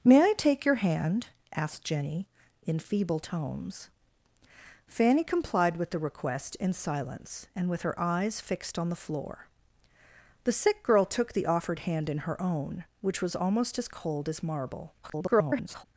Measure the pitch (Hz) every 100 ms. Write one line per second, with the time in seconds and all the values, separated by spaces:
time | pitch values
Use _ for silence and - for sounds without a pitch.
0 | 247 269 370 427 302 277 285 254 196 156
1 | 156 208 - _ _ - 151 - - 151
2 | 143 160 196 _ _ _ - 160 - 208
3 | 180 156 - 170 135 135 - - - _
4 | _ _ _ _ _ - - - _ -
5 | 233 285 330 349 - 190 175 165 170 170
6 | 156 - 147 127 - - 180 185 - 147
7 | 131 131 - - - 196 180 175 165 -
8 | 175 175 208 214 - 185 - - 170 170
9 | - 151 - - - _ _ _ _ _
10 | _ - _ _ - 240 415 415 - 214
11 | 185 - 240 208 - 170 - 165 - 160
12 | 156 147 170 - 180 160 143 160 - _
13 | 190 - 180 - 180 214 240 - 240 -
14 | 165 147 151 156 165 156 131 - 165 _
15 | - 151 - - 151 262 208 - -